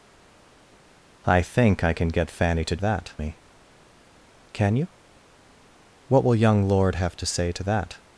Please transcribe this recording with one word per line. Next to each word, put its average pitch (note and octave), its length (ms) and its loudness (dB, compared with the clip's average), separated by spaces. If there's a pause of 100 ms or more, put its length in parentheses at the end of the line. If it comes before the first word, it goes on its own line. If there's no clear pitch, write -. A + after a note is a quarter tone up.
(1300)
'I F2+ 140 4
think G#2 420 2
I E2+ 100 2
can E2+ 160 -2
get E2 200 -2
Fanny E2+ 360 -2
to F2 140 -4
that G2+ 380 -4
me.' D2+ 220 -10 (1120)
'Can G#2 240 0
you? D#3+ 120 -4 (1200)
What B2 160 2
will B2 100 4
young G#2+ 320 4
Lord F#2+ 300 2
have F2 200 -2
to F2+ 100 -8
say F2 260 -4
to F#2 100 -8
that? F#2+ 360 -4 (180)